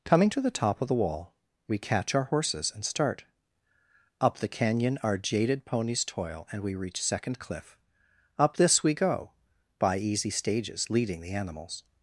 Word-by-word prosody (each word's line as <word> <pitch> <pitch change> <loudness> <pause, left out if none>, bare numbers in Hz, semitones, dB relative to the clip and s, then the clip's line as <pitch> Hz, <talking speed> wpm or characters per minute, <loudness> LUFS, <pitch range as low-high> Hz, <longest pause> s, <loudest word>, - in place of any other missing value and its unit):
Coming 180 +5 +6
to 275 - -1
the 260 -2 +1
top 105 - 0
of 130 - -1
the - - +1
wall, 85 -8 -2 0.3
we 110 - -1
catch 105 -1 -1
our 135 -1 +3
horses 150 - 0
and 105 - -14
start. - - -1 0.9
Up - - +3
the - - -3
canyon 120 +4 0
our 105 -3 +1
jaded 115 +7 0
ponies 120 +1 0
toil 80 -3 -8
and 105 - -7
we 100 -1 -4
reach 95 -1 -6
second - - -2
cliff; - - -11 0.6
up 150 +1 +4
this 175 -2 +7
we 155 -2 +4
go, 185 +4 -1 0.5
by 95 0 +2
easy 105 +1 -1
stages, 105 +2 -2
leading 110 -7 0
the 90 +3 -10
animals. 85 -4 -7
110 Hz, 175 wpm, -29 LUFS, 95-135 Hz, 0.9 s, this